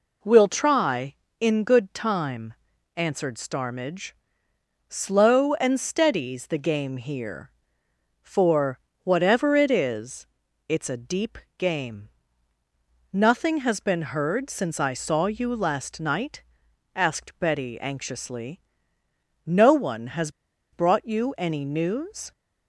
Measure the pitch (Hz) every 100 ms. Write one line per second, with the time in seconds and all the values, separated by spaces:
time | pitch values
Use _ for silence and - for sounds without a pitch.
0 | _ _ 208 226 202 - 294 269 165 123
1 | 139 _ _ _ 226 220 208 247 190 -
2 | 226 196 143 120 110 - _ _ _ -
3 | 165 139 143 113 - 147 123 123 127 185
4 | - _ _ _ _ _ _ _ _ -
5 | - 196 220 254 285 294 254 262 - -
6 | 320 202 127 127 - 160 160 151 135 131
7 | 123 139 110 85 - _ _ _ _ _
8 | _ _ _ - 180 151 135 123 _ _
9 | - 175 180 240 294 294 285 233 131 110
10 | 120 - - _ _ _ - 156 - 123
11 | 120 185 226 - _ _ 180 156 123 104
12 | 104 _ _ _ _ _ _ _ _ _
13 | _ 190 214 240 330 320 254 208 - 170
14 | 139 151 147 220 277 - 175 156 143 127
15 | - 156 190 214 247 240 175 139 - -
16 | 156 151 285 - _ _ _ _ _ -
17 | 175 - - _ 170 143 127 117 135 135
18 | - 127 - 123 117 175 _ _ _ _
19 | _ _ _ _ - 180 233 302 170 113
20 | 120 147 156 _ _ _ _ - 175 208
21 | - 214 247 - 175 151 139 151 165 240
22 | 359 - - _ _ _